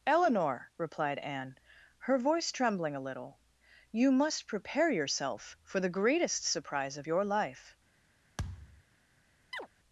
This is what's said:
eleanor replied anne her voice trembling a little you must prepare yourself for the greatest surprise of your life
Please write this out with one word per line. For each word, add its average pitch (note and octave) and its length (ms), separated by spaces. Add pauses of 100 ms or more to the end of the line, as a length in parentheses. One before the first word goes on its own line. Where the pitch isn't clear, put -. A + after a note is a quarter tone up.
eleanor A#3+ 720
replied D3+ 400
anne C3 400 (400)
her C4 180
voice D4+ 360
trembling F#3 420
a C#3 60
little C3 360 (540)
you B3+ 200
must C#4+ 360
prepare C4+ 420
yourself C#3+ 720
for - 180
the F#3 100
greatest A#3 540
surprise C#3 540
of C#3+ 100
your E3+ 200
life G3 500 (2250)